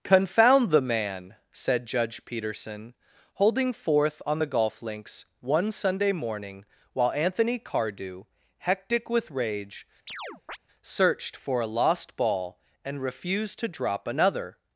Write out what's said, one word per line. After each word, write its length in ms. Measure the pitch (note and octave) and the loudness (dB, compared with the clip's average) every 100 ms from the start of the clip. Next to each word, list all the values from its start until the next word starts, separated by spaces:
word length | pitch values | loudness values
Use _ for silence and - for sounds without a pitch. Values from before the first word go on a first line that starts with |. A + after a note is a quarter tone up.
"Confound 680 | - F#3+ F#3+ - A#3 C4+ A3+ | 6 4 4 6 6 6 6
the 100 | D3+ | 4
man," 540 | B2+ A2+ G#2 F#2+ F#2 G#2 _ | 4 0 -2 -6 -12 -20 _
said 340 | - - B2 | -6 0 0
Judge 400 | A#2+ B2 A#2 - | 0 -2 -2 -6
Peterson, 720 | - A#2 G#2+ G#2 A2 G#2+ A2+ _ _ _ _ | -8 -6 -4 -6 -8 -10 -12 _ _ _ _
holding 360 | - G3+ A3 B3+ | 2 2 4 -2
forth 500 | A#3 - D3 D3+ - | -2 2 2 2 -2
on 140 | - D#3 | -4 -2
the 100 | D3 | 0
golf 340 | B2+ A2 - | 0 0 -2
links 440 | A2+ G#2+ G#2+ - - _ | -10 -8 -10 -12 -14 _
one 300 | B2 D#3 G#3 | -2 0 0
Sunday 420 | G#3 G3 F#3+ G3+ | -2 -2 0 0
morning 520 | F#3 A#2+ G#2+ G2+ G2 - _ _ | 0 -4 -4 -8 -12 -18 _ _
while 180 | C3 B2 | 0 0
Anthony 480 | C#3 E3+ F#3 A3+ B3 | 2 0 2 0 0
Cardew, 640 | - C3 A2+ G2 F#2+ F#2 - _ _ _ | -2 -2 -2 -4 -10 -10 -16 _ _ _
hectic 500 | - F#3+ _ A#3+ A#3 | -2 -2 _ -4 0
with 200 | A#3 A3+ | -2 -2
rage, 580 | C3+ A#2 G#2 G2+ - - _ - - - D4+ - - _ _ | -4 -2 -4 -8 -14 -16 _ -14 -12 -12 -14 -16 -18 _ _
searched 540 | - - F#3 D3+ - - | -8 2 2 2 -6 -6
for 240 | - B2 | -4 -2
a 60 | A2+ | 0
lost 500 | A2+ C3+ F3 - - | 2 2 2 -4 0
ball 420 | A#2 G2 F2+ - _ _ | 0 0 -4 -12 _ _
and 160 | C#3 C#3+ | -8 -4
refused 580 | C3 - F3 G3 G#3+ - | -6 -6 -4 -2 -4 -4
to 100 | G3 | -6
drop 380 | D#3+ A#2+ G2+ - | -2 -2 -2 -2
another. 500 | C3+ F#3 C3+ F2+ _ _ | 2 2 0 -8 _ _